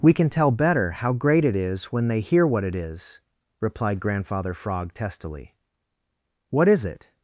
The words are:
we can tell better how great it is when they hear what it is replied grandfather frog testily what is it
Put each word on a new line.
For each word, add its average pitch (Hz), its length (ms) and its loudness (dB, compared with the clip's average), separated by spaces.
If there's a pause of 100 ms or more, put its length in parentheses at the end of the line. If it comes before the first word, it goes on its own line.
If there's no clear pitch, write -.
we 160 120 8
can 160 180 2
tell 156 180 2
better 127 420 2
how 123 220 -4
great 147 320 2
it 113 100 0
is 95 300 -2
when 120 220 -2
they 113 140 0
hear 170 260 2
what 113 160 0
it 92 100 -4
is 85 460 -10 (400)
replied 107 400 -2
grandfather 95 560 -4
frog 90 400 -6
testily 78 640 -10 (960)
what 165 200 2
is 160 160 2
it - 240 -10 (140)